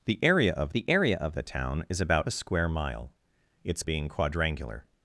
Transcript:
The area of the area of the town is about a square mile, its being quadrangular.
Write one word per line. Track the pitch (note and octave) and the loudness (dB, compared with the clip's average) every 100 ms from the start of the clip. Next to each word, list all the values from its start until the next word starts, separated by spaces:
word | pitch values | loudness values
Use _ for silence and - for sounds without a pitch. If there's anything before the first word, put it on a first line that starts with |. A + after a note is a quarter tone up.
The | - G#2+ | 0 2
area | D#3 F3+ G#2 | 4 4 4
of | D2 D2 | 2 0
the | A#2+ - | -2 2
area | F#3 D#3 F2 | 2 2 2
of | D#2 | -2
the | D2+ | -4
town | - C2+ B1+ D2 - | -4 -4 -2 -2 -2
is | F2+ | -2
about | E2+ D#2+ - | 4 4 2
a | |
square | - - F2+ E2 | -6 -2 0 2
mile, | D#2+ D2 A1+ A#1 _ _ _ _ _ | 0 -2 -6 -12 _ _ _ _ _
its | - E2+ | -6 -4
being | - D#2+ D2 | -2 -2 -2
quadrangular. | - D2 E2 D#2+ D2 C2+ A1 - _ | -2 -2 0 0 -2 -8 -12 -16 _